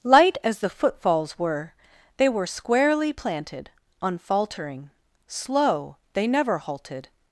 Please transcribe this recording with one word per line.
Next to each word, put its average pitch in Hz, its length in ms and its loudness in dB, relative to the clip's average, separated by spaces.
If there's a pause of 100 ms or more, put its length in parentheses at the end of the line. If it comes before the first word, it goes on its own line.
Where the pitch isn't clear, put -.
Light 294 400 6
as 226 160 -2
the 196 100 -2
footfalls 165 680 -2
were, 160 360 -4 (440)
they 269 100 4
were 208 200 0
squarely 294 680 0
planted, 151 580 -8 (320)
unfaltering; 175 880 -4 (360)
slow, 208 720 -2 (160)
they 208 160 -2
never 247 300 0
halted. 139 520 -12 (220)